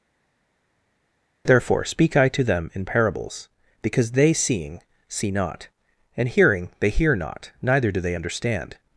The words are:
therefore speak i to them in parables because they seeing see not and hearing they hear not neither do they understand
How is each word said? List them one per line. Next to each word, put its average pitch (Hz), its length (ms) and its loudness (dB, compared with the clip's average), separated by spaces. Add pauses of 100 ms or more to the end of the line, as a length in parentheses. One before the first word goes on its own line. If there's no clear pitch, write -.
(1500)
therefore - 380 4
speak - 320 0
i 135 140 6
to - 120 -2
them 87 320 -2
in 95 100 -6
parables 92 640 -2 (340)
because 117 300 0
they 147 200 4
seeing 85 480 -4 (260)
see - 220 -6
not 95 400 -4 (480)
and 127 100 -2
hearing 107 520 2
they 104 100 2
hear 151 260 2
not - 360 -8 (100)
neither 123 300 0
do 92 100 -2
they 87 140 -2
understand 85 640 -6 (200)